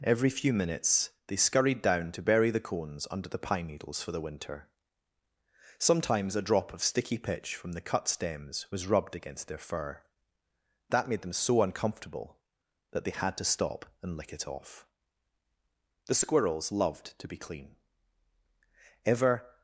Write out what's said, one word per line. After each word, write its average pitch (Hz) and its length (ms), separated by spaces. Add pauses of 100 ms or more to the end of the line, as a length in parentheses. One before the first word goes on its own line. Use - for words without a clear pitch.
Every 120 280
few 135 200
minutes 90 600 (160)
they 98 80
scurried 131 480
down 87 300
to 95 100
bury 113 260
the 113 160
cones 76 460
under 92 180
the - 80
pine 87 300
needles - 340
for - 100
the 85 100
winter. 73 480 (1080)
Sometimes 107 580
a 107 60
drop 98 320
of - 80
sticky - 380
pitch - 360
from 90 180
the 85 120
cut - 220
stems 73 640
was 92 160
rubbed 95 300
against - 320
their 76 100
fur. 73 440 (880)
That 123 180
made 110 140
them 87 100
so 117 300
uncomfortable - 760 (540)
that 85 100
they 95 80
had - 260
to 95 60
stop - 440 (160)
and 87 140
lick 76 160
it 76 160
off. - 360 (1200)
The 131 80
squirrels 92 580
loved 95 440
to - 120
be 87 80
clean. 71 400 (1300)
Ever 120 440 (160)